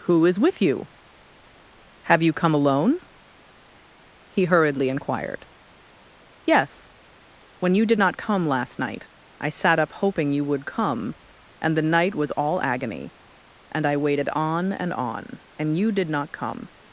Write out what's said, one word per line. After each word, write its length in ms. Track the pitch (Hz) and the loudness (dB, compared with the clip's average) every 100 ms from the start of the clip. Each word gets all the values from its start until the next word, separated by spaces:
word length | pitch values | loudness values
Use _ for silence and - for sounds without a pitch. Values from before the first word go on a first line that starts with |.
'Who 200 | - 170 | 2 4
is 140 | 170 180 | 4 4
with 220 | 302 - | 0 2
you? 240 | 165 117 - - - - - - - - - - - - | 0 0 -6 -18 -20 -20 -20 -20 -20 -20 -20 -20 -20 -16
Have 200 | - 170 | 2 4
you 100 | 165 | 4
come 220 | 151 170 | 2 2
alone?' 440 | 151 143 135 190 349 - - - - - - - - - - - - - | 4 2 2 2 0 -6 -20 -20 -20 -20 -20 -20 -20 -20 -20 -20 -20 -6
he 180 | - 175 | -2 4
hurriedly 440 | 175 151 135 131 | 4 4 2 0
inquired. 560 | 135 - 117 - - - - - - - - - - - - | -2 -4 -4 -4 -10 -14 -20 -20 -20 -20 -20 -20 -20 -20 -8
'Yes. 460 | - 294 147 - - - - - - - - - | 2 2 2 -8 -16 -20 -20 -20 -20 -20 -20 -4
When 160 | 180 190 | 2 2
you 100 | 220 | 4
did 140 | 220 | 4
not 180 | 190 | 2
come 320 | - - 202 160 | 0 -2 0 2
last 320 | 127 120 - | 0 -2 -6
night, 300 | 120 104 - - - - | -6 -6 -14 -20 -20 -8
I 80 | 147 | -8
sat 320 | - 180 160 | 0 2 2
up 100 | 151 | 0
hoping 400 | - 196 190 143 | -2 -2 0 -2
you 140 | 143 | -2
would 200 | 143 139 | -2 -4
come 520 | 139 - 190 113 95 - - - - - | -4 -4 -2 -2 -6 -10 -20 -20 -20 -4
and 160 | 160 156 | -2 0
the 40 | |
night 340 | 156 170 180 | 2 2 2
was 160 | 196 147 | -2 -4
all 300 | - 147 185 | -2 -2 0
agony 520 | 139 123 123 76 71 - - - - - - | -2 -4 -6 -8 -12 -16 -20 -20 -20 -20 -8
and 120 | 156 | -2
I 120 | 151 143 | 0 0
waited 320 | 147 143 139 | 0 0 -2
on 400 | - 156 165 190 | -2 -2 0 -2
and 220 | - 175 | -4 -4
on, 480 | 120 123 101 - - - - | -4 -4 -6 -10 -16 -18 -6
and 180 | 156 156 | -2 0
you 140 | 220 | 0
did 180 | 196 170 | 0 -2
not 220 | 147 143 | -4 -4
come! 380 | - 117 - - - - | -8 -8 -8 -14 -20 -20